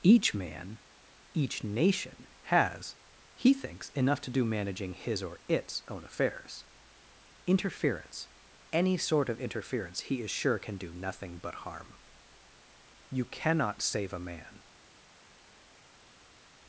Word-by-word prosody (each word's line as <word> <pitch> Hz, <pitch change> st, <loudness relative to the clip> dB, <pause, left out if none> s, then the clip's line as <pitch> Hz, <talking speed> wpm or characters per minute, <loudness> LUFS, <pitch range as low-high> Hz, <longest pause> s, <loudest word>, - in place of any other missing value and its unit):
Each 225 Hz, +6 st, +10 dB
man, 95 Hz, +2 st, -7 dB, 0.5 s
each 145 Hz, -4 st, -1 dB
nation, 165 Hz, -, +1 dB, 0.2 s
has, -, -, +3 dB, 0.4 s
he 260 Hz, +2 st, +8 dB
thinks, 270 Hz, -, -9 dB
enough 140 Hz, +1 st, +3 dB
to 135 Hz, -, -6 dB
do 130 Hz, 0 st, +3 dB
managing 100 Hz, -4 st, -2 dB
his 100 Hz, +2 st, -3 dB
or 85 Hz, -3 st, -8 dB
its -, -, 0 dB
own -, -, -9 dB
affairs. -, -, -3 dB, 0.8 s
Interference, 190 Hz, +1 st, 0 dB, 0.4 s
any 185 Hz, +3 st, +4 dB
sort 150 Hz, -5 st, +3 dB
of 115 Hz, 0 st, -2 dB
interference, 100 Hz, -8 st, -4 dB
he 135 Hz, -3 st, -2 dB
is 110 Hz, -, -4 dB
sure -, -, +2 dB
can 105 Hz, -, -8 dB
do 90 Hz, -3 st, -9 dB
nothing 90 Hz, 0 st, -7 dB
but -, -, -8 dB
harm. -, -, -11 dB, 1.1 s
You 130 Hz, -2 st, 0 dB
cannot 155 Hz, -10 st, +1 dB
save 100 Hz, -3 st, +1 dB
a 90 Hz, -, -5 dB
man. 85 Hz, -2 st, -11 dB
110 Hz, 120 wpm, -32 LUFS, 95-150 Hz, 1.1 s, Each